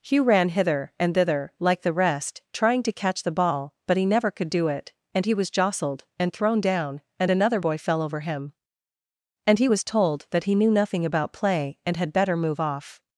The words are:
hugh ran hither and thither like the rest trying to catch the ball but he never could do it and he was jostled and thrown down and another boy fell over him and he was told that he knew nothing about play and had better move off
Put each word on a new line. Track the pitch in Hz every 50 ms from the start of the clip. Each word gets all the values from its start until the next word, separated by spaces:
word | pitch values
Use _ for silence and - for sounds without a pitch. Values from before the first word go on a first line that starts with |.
| _
hugh | - 269 285 269
ran | 247 214 190 180 180
hither | 165 202 185 170 151 139 139 - _
and | _ 175 175 165
thither | 185 180 170 151 143 139 139 _ _
like | 180 180 185 - -
the | 175 156
rest | 175 185 175 147 139 - - _ - _ _ -
trying | - 220 226 247 254 233
to | 233
catch | - - 202 190 190 -
the | - 180
ball | 160 175 180 175 147 143 139 143 _ _ _
but | - 180
he | 185 190
never | 190 208 233 226 208
could | - - 185 160
do | 175 175 165
it | 156 143 139 - - _ _ _ _ _
and | 190 185
he | 214 226
was | 196 190 -
jostled | - 196 185 196 196 - 165 143 139 135 _ _ _
and | - 180 180 -
thrown | - 214 214 233 220
down | 190 190 190 180 156 143 139 147 _ _ _ _
and | 185
another | 180 185 185 196 233 240
boy | 202 165 160 156 156
fell | - - 160 160
over | 160 151 151 151
him | 147 170 156 143 139 147 _ _ _ _ _ _ _ _ _ _ _ _ _ _ _ _ _ _ _
and | 208 214
he | 208 254
was | 269 220 196 -
told | - - 220 196 165 147 143 - _
that | - 175 -
he | 196 202
knew | 202 214 226
nothing | 214 208 208 - - 175 165
about | 160 156 160 151 - -
play | - - 196 185 160 143 139 139 _ _
and | 175 175
had | 165 180 156
better | - 190 196 190 170
move | 170 165 160 151 143
off | 160 151 143 139 - - - _ _ _ _